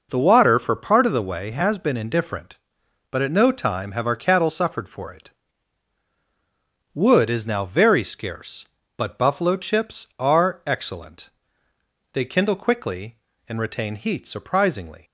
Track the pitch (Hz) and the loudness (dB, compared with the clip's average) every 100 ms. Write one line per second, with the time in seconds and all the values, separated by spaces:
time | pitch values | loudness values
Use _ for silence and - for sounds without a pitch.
0 | _ 127 151 233 160 117 - 110 - 220 | _ 0 6 6 6 4 2 -4 2 4
1 | 202 135 95 87 101 120 185 202 156 123 | 4 0 -2 -6 -6 -2 -2 -2 -4 -4
2 | 110 160 - 87 - - _ _ _ _ | -2 -2 -2 -10 -12 -20 _ _ _ _
3 | _ 131 139 175 254 262 113 92 98 98 | _ -4 0 2 2 2 -2 -4 -6 -4
4 | 117 117 - 185 160 - 175 - 92 - | -4 -2 2 2 2 0 -4 -4 -10 -12
5 | 90 90 - _ _ _ _ _ _ _ | -14 -14 -20 _ _ _ _ _ _ _
6 | _ _ _ _ _ _ _ _ _ - | _ _ _ _ _ _ _ _ _ 0
7 | 214 214 110 120 110 104 95 110 220 170 | 4 6 4 -2 -2 -4 -2 2 4 4
8 | 98 - 101 82 - - - _ _ - | 0 -8 -10 -10 -14 -14 -16 _ _ -6
9 | 110 - 131 143 170 185 - 214 220 - | -6 0 0 2 -2 -2 -2 -2 -2 -12
10 | - - 135 160 180 180 - 127 - 87 | -16 -4 2 2 2 -4 -6 -4 -6 -10
11 | 87 82 - _ _ _ _ _ _ _ | -14 -20 -20 _ _ _ _ _ _ _
12 | _ 135 127 - 202 185 - 240 113 90 | _ -6 -2 0 0 -2 -2 -2 -2 -6
13 | 107 _ _ _ _ 113 113 - 107 104 | -10 _ _ _ _ -6 -4 -4 -6 -6
14 | 220 151 - 107 - 185 202 117 82 82 | -6 -6 -8 -12 -4 0 0 -2 -12 -16
15 | _ | _